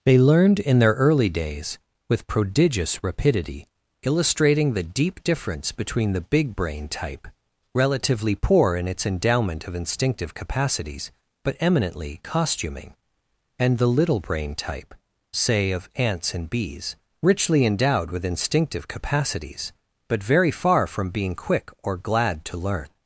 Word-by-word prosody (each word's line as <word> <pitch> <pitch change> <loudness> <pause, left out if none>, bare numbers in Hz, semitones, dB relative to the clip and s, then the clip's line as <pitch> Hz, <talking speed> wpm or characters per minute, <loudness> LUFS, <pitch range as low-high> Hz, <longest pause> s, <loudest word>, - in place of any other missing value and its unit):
They 130 -1 +7
learned 170 +10 +7
in 130 -3 +4
their 110 -2 +7
early 135 -2 +4
days 75 -3 -5 0.3
with - - 0
prodigious 105 - +1
rapidity, 70 +1 -1 0.4
illustrating 150 -1 +3
the 90 -5 -4
deep 150 - -2
difference 95 - -2
between 110 +2 -2
the 90 -2 -5
"big 145 -7 +1
brain" 75 -6 -5
type, 75 - -8 0.5
relatively 130 -4 +1
poor 125 - +3
in 90 0 -3
its 95 +2 -3
endowment 100 -3 0
of 90 - -8
instinctive 90 - -2
capacities, 130 - -3 0.3
but 135 - -2
eminently 90 - 0
"costuming," 120 - -2 0.6
and 125 0 +3
the 120 0 +3
"little 155 - +2
brain" 75 -3 -5
type, - - -8 0.4
say, 105 -5 +2
of 90 0 -4
ants 110 - -1
and 85 -3 -7
bees, 115 -4 -5 0.3
richly 170 -5 +4
endowed 110 -4 +1
with 90 +1 -6
instinctive 135 - -1
capacities, 145 -1 -3 0.4
but 115 -4 -2
very 150 - +4
far 180 +4 +2
from 95 -3 -5
being 95 -2 -3
quick - - -2
or 100 - -3
glad 105 -3 -1
to 90 - -7
learn. 90 -3 -4
110 Hz, 140 wpm, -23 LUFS, 90-140 Hz, 0.6 s, They